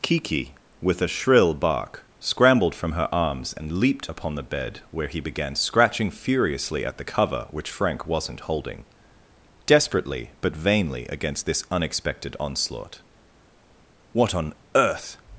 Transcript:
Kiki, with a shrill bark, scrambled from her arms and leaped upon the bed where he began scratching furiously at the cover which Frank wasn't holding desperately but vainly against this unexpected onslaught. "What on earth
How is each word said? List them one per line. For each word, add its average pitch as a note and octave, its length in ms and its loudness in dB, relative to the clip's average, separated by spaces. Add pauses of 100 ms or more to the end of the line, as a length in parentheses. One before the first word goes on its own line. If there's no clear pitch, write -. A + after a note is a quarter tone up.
Kiki, D#2+ 540 -2 (260)
with F2+ 200 2
a F2+ 60 2
shrill G#2 460 6
bark, C#2+ 520 -2 (140)
scrambled B2 560 4
from E2 180 -4
her E2+ 180 0
arms D2 460 -2
and D#2 200 -6
leaped C3+ 320 0
upon D#2 280 -6
the C#2+ 80 -6
bed B1+ 380 -6 (100)
where D2+ 160 -4
he D#2 140 -4
began C#2+ 340 -6
scratching A2+ 560 2
furiously D#2 760 -2
at C2 120 -6
the - 80 -10
cover C2+ 480 0
which D2+ 200 -6
Frank E2+ 380 -2
wasn't D#2 340 -4
holding D2 440 -6 (840)
desperately D2+ 640 4 (100)
but - 140 0
vainly D#2 540 0
against D2 380 -4
this - 240 -2
unexpected D#2 680 -4
onslaught. C2 640 -6 (1080)
"What A#2 220 4
on D#2 200 -2 (200)
earth - 420 2 (220)